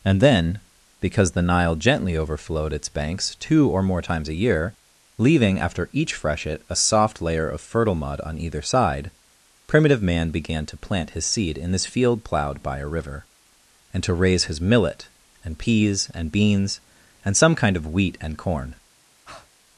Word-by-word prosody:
And 95 0 +3
then, 85 +2 +5 0.4
because 95 -3 +1
the 90 - -1
Nile 85 -1 +2
gently 80 +2 +2
overflowed 80 0 -4
its 75 - -5
banks 80 +7 -4
two 155 -4 +3
or 95 +1 0
more 95 -3 0
times 80 -4 -4
a 80 - -5
year, 95 -4 0 0.4
leaving 110 -6 +4
after - - -3
each - - -1
freshet - - -4
a - - -6
soft 110 0 +4
layer 80 -1 -1
of - - -7
fertile 115 -4 0
mud 70 -2 -6
on 75 0 -9
either 80 -2 -7
side, - - 0 0.6
primitive 150 -6 +5
man 85 -3 0
began 80 -1 -5
to - - -14
plant - - -5
his 80 0 -4
seed 80 - 0
in 85 +5 -6
this 95 -2 +1
field 120 -2 +1
plowed 70 -4 -3
by 70 -1 -6
a 70 +1 -8
river, 75 -3 -8 0.7
and 90 - -4
to 90 - 0
raise 90 0 +3
his 80 +2 -7
millet, 115 +5 +2 0.3
and 80 -1 -10
peas, 105 -4 +1
and 80 -4 -7
beans, 100 -1 +2 0.4
and 100 +1 -1
some 160 +5 +7
kind 100 -8 +2
of 80 -2 -5
wheat 90 +2 -1
and 80 -1 -9
corn. - - -6
90 Hz, 175 wpm, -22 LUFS, 80-105 Hz, 0.7 s, some